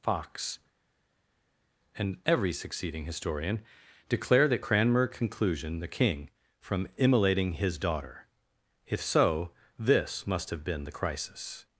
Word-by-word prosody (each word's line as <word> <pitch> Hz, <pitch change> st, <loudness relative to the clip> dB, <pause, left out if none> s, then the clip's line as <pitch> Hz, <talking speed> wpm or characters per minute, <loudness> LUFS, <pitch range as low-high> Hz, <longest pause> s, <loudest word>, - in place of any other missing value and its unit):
Fox, -, -, -3 dB, 1.4 s
and 100 Hz, -2 st, -3 dB
every 115 Hz, -, +3 dB
succeeding 80 Hz, -1 st, -5 dB
historian, 85 Hz, +5 st, -3 dB, 0.4 s
declare 130 Hz, +4 st, +5 dB
that 125 Hz, -5 st, +1 dB
Cranmer 120 Hz, +4 st, +4 dB
conclusion 85 Hz, -10 st, -2 dB
the 85 Hz, -, -6 dB
king 90 Hz, -, 0 dB, 0.3 s
from 95 Hz, -1 st, -3 dB
immolating 95 Hz, -8 st, +4 dB
his 85 Hz, 0 st, -1 dB
daughter; 80 Hz, -3 st, -4 dB, 0.6 s
if -, -, -3 dB
so, 85 Hz, +2 st, +3 dB, 0.3 s
this -, -, +2 dB
must -, -, -2 dB
have 80 Hz, -3 st, -6 dB
been 80 Hz, -5 st, -4 dB
the 75 Hz, -, -9 dB
crisis. -, -, -6 dB
95 Hz, 115 wpm, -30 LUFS, 80-110 Hz, 1.4 s, declare